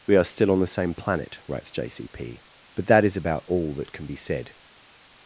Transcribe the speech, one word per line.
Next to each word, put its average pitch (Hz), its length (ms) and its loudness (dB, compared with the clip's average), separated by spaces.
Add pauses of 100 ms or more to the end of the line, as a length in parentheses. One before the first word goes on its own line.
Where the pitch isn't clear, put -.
"We 104 80 6
are 90 80 8
still 98 280 2
on 95 80 4
the 92 80 2
same 87 280 -2
planet," - 520 -6
writes 67 220 -10
J 62 180 -8
C 60 200 -12
P 58 340 -14 (340)
"but 95 120 -4
that 110 180 8
is 95 100 2
about 80 300 -2
all 85 300 -2
that 67 160 -8
can - 160 -12
be 71 120 -8
said." 64 360 -6 (720)